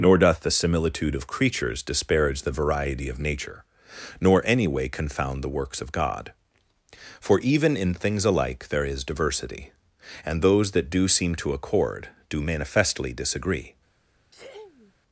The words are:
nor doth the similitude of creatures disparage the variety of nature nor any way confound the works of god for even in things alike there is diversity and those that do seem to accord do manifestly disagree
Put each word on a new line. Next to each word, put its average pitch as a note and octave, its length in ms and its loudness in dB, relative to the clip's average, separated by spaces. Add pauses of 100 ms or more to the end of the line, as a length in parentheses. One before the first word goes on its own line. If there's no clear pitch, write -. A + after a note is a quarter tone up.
nor F#2 160 8
doth E2+ 220 6
the D2 100 -2
similitude E2 640 0
of C2+ 140 -6
creatures - 560 -2
disparage C#2+ 580 0
the C2+ 160 -4
variety C#2+ 500 -2
of B1+ 120 -8
nature C#2+ 460 -6 (540)
nor F#2 280 8
any A2+ 200 2
way C2+ 220 -2
confound C2+ 540 -4
the C#2 120 -6
works C#2 240 -6
of B1+ 120 -10
god - 420 -4 (880)
for G2 220 4
even D3 360 2
in F2+ 160 0
things G2+ 320 -2
alike C2+ 440 0
there D2 140 -2
is C#2 200 -4
diversity C#2+ 720 -6 (520)
and D#2+ 160 -2
those G2+ 300 6
that D#2+ 180 0
do F#2 180 2
seem F2 280 0
to D2 180 -4
accord C#2 540 -2 (220)
do D2+ 120 -4
manifestly D2 720 -2
disagree C#2+ 600 -6 (1400)